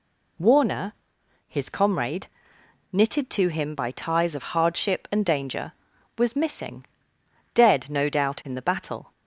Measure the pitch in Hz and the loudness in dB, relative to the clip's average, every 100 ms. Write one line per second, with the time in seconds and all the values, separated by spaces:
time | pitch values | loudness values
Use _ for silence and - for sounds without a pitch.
0 | _ _ _ _ 185 285 233 123 190 _ | _ _ _ _ 4 4 4 -2 -6 _
1 | _ _ _ _ _ 147 - - - 170 | _ _ _ _ _ -6 -6 0 0 0
2 | 123 170 - _ _ _ _ _ _ 185 | -2 -6 -10 _ _ _ _ _ _ 2
3 | 220 - 269 - 180 160 151 147 123 - | 2 2 -2 0 0 0 -4 -2 -4 -4
4 | - 165 170 147 - 165 165 165 - 190 | 0 0 0 -2 -4 2 2 0 -2 -4
5 | - 214 190 143 139 - - _ _ _ | -2 -2 0 0 -2 -6 -8 _ _ _
6 | _ - 233 277 311 - 135 123 - _ | _ -2 0 0 -2 -4 -10 -10 -18 _
7 | _ _ _ _ _ - 233 143 139 147 | _ _ _ _ _ 4 6 4 0 -2
8 | 143 151 139 139 135 127 - 185 - 113 | 0 0 -2 -4 -8 -4 -2 -2 -6 -10
9 | - _ | -10 _